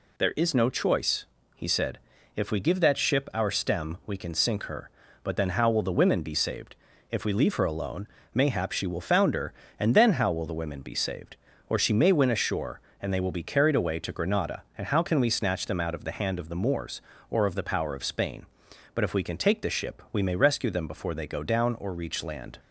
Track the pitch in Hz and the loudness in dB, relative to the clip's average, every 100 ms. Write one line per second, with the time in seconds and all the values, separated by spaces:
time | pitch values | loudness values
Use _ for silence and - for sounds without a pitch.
0 | _ _ 95 - 165 127 120 - 190 127 | _ _ 0 2 2 4 2 2 2 2
1 | - - - _ _ _ 87 - 73 60 | 0 -4 -6 _ _ _ -2 0 -2 -4
2 | _ _ _ - 104 104 123 190 160 135 | _ _ _ -4 0 0 2 4 4 2
3 | - 139 - 113 104 - - 95 78 85 | 0 0 -2 -2 0 0 0 0 -2 -6
4 | - 98 87 82 - 104 - 78 - _ | -6 -6 -4 -2 0 -2 -4 -10 -10 _
5 | - - 98 95 95 92 117 113 92 90 | -20 -8 -4 0 0 2 2 2 2 2
6 | 185 101 80 76 - 60 55 - _ _ | 2 2 -2 -4 -4 -6 -12 -20 _ _
7 | _ 110 107 101 180 - 90 78 71 82 | _ -4 0 2 2 2 0 0 -4 -6
8 | 104 - - 123 139 104 92 - 95 87 | -10 -16 -4 0 2 0 -2 -2 -2 -4
9 | - 180 196 78 71 - - _ 110 139 | 2 4 4 0 -4 -10 -20 _ 4 6
10 | 233 131 110 82 80 80 80 71 65 58 | 6 4 2 2 -2 -4 -4 -6 -8 -6
11 | - 50 50 - _ _ _ 113 - 107 | -6 -6 -12 -20 _ _ _ 0 2 4
12 | 175 165 131 113 - 90 64 - _ _ | 4 6 4 2 0 -2 -4 -10 _ _
13 | 101 95 92 87 82 139 156 139 85 82 | -2 0 0 -2 -2 2 4 4 0 -2
14 | - 85 85 101 76 - - - 98 147 | -6 -4 0 0 -2 -6 -12 -10 -2 0
15 | 165 156 120 - 98 92 - 92 85 82 | 2 2 2 0 0 -2 -2 -2 -2 -4
16 | 82 - 98 90 82 85 113 95 57 - | -6 -2 -2 -2 -4 -2 0 0 -4 -12
17 | - - - 117 101 95 87 92 78 67 | -16 -20 -4 2 2 0 -2 -2 -2 -4
18 | - - 90 53 50 _ _ - - - | -6 -2 -4 -4 -16 _ _ -20 -8 -2
19 | 104 101 92 85 196 208 87 - 62 - | 0 0 -2 0 0 2 -2 -2 -6 -8
20 | - 104 95 90 143 - 113 87 78 80 | -4 0 0 4 2 2 -2 -2 -4 -6
21 | 90 80 76 76 78 113 120 117 98 87 | -4 -4 -4 -4 0 2 2 -2 -6 -4
22 | 85 - 80 73 58 62 _ | -6 -6 -6 -8 -10 -14 _